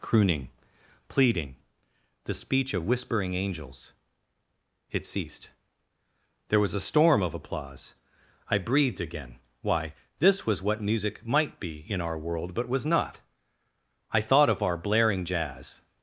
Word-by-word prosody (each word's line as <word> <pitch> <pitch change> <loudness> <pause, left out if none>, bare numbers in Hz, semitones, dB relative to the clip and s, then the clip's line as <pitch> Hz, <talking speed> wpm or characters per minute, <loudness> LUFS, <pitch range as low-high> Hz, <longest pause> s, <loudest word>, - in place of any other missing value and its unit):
Crooning, 90 - +2 0.6
pleading, 85 - +2 0.7
the - - -2
speech 135 0 -1
of 90 -4 -1
whispering 115 -5 0
angels. 85 -9 -5 1.0
It - - -3
ceased. - - -6 1.0
There 105 - +5
was 105 -1 +1
a 100 - -1
storm 155 - +5
of 85 - -2
applause. 70 -2 -8 0.6
I 100 - +4
breathed 130 +5 +1
again. 80 -8 -7 0.2
Why, 80 -1 -1 0.3
this 195 +4 +5
was 105 -4 0
what 105 +3 -1
music 105 +1 -2
might 145 +6 +1
be 80 -4 -8
in 95 -4 -2
our 85 -1 -3
world 85 +2 -5
but 120 +4 -2
was 130 +2 -1
not. 165 +2 0 0.9
I 110 - +3
thought 135 +7 +6
of - - +1
our 90 -4 +1
blaring 105 0 +2
jazz. 80 -7 -4
100 Hz, 140 wpm, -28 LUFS, 85-120 Hz, 1.0 s, thought